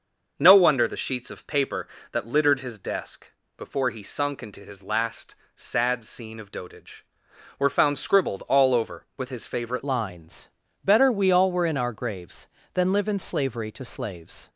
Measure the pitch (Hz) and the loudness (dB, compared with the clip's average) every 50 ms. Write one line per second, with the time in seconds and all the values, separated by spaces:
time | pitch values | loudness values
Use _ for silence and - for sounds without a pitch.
0 | _ _ _ _ _ _ _ _ 139 170 202 196 180 160 143 123 120 104 104 - | _ _ _ _ _ _ _ _ 8 8 8 10 8 6 4 2 0 -2 -2 -6
1 | - - 131 123 - - 107 - _ - - 143 135 - 101 92 87 - - - | -6 -6 -6 -8 -8 -12 -14 -14 _ -4 -2 -2 -2 0 -4 -6 -6 -10 -16 -20
2 | - - - 120 - 113 123 151 151 147 143 131 131 127 113 101 - 107 101 92 | -20 -6 -6 -6 -4 0 0 2 4 4 2 2 -2 -10 -10 -8 -6 -4 -4 -4
3 | - - - - - - _ _ _ _ _ - 107 - - 139 131 123 101 113 | -6 -10 -16 -18 -20 -20 _ _ _ _ _ -14 -14 -6 -4 -2 -2 -2 -2 -6
4 | 98 - - - 143 143 143 - 123 107 - 101 101 95 101 95 98 98 107 110 | -12 -10 -4 -4 -4 -4 -4 -8 -10 -12 -12 -14 -14 -14 -14 -14 -6 -2 -2 -2
5 | 117 113 - - - - - _ _ _ _ - - - - 120 120 123 127 120 | -2 -2 -6 -12 -18 -20 -20 _ _ _ _ -18 -14 -6 -2 -2 0 0 -2 -4
6 | 110 - - - 117 110 110 113 104 98 - 95 90 90 87 90 90 - - - | -6 -16 -12 -12 -12 -10 -10 -12 -12 -10 -10 -10 -10 -10 -14 -18 _ -20 -20 -20
7 | _ _ _ _ _ _ _ - - - - _ 139 139 - - 160 147 143 - | _ _ _ _ _ _ _ -20 -20 -20 -4 _ 0 2 2 2 2 2 2 -2
8 | - - 196 196 156 120 98 92 - - 131 139 135 131 127 120 113 92 87 82 | 0 4 4 4 4 2 -4 -6 -2 2 4 4 6 6 4 2 0 -2 -8 -14
9 | _ _ _ - 127 - 131 113 - - - 123 120 110 123 123 - 143 131 123 | _ _ _ -8 -6 -6 -6 -8 -8 -6 -4 -6 -4 -2 -4 -4 -2 0 0 0
10 | 110 98 95 85 78 - - - - _ _ _ _ _ _ _ _ - 202 226 | 0 -2 -6 -12 -16 -18 -20 -20 -20 _ _ _ _ _ _ _ _ 4 6 6
11 | 269 269 226 196 196 185 180 180 190 190 180 180 175 165 151 139 123 123 110 - | 6 4 4 4 4 4 6 6 4 4 2 0 0 0 0 0 -2 -2 -2 -4
12 | 127 117 101 92 87 - - - - _ _ _ _ _ _ 185 180 185 190 208 | -4 -4 -4 -6 -10 -12 -16 -20 -20 _ _ _ _ _ _ 0 2 2 2 2
13 | 190 208 208 190 - - - 156 139 135 117 120 110 107 - - 127 - - - | 0 0 -2 -4 -4 -4 -2 0 0 0 -2 -4 -6 -6 -6 -8 -12 -10 -6 -6
14 | 127 107 92 85 82 85 - - - - _ | -6 -6 -6 -8 -12 -16 -18 -20 -20 -20 _